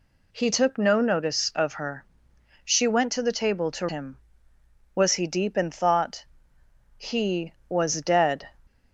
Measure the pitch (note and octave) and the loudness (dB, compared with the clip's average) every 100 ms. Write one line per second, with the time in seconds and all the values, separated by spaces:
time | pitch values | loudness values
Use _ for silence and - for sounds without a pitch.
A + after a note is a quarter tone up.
0 | _ _ _ - A#3+ A3 C4 B3 G3+ G#3+ | _ _ _ -2 -2 2 0 2 2 4
1 | A#3 E3+ D#3 - - - D#3 - D3 C#3 | 2 2 0 -2 -4 -2 -4 -4 -8 -10
2 | _ _ _ _ _ _ - - A#3+ A3 | _ _ _ _ _ _ -4 0 2 2
3 | B3+ B3 A#3 A#3 A3 F#3+ E3 - F3 D3+ | 0 -2 -2 0 -2 0 -4 -2 -4 -4
4 | C3+ C3+ _ _ _ _ _ _ _ - | -10 -16 _ _ _ _ _ _ _ 0
5 | F#3+ F#3 F3 F3+ G3+ G#3 E3+ - F3+ E3+ | 2 2 -2 -2 0 -2 -4 0 2 2
6 | - - - - _ _ _ _ _ - | 0 -8 -20 -20 _ _ _ _ _ -18
7 | - A#3+ G#3 F3 E3 _ _ F3+ E3 D#3+ | -6 -2 0 -2 -6 _ _ -2 0 -2
8 | D3 F3 D#3+ C#3+ - - _ _ _ | 2 4 4 0 -8 -20 _ _ _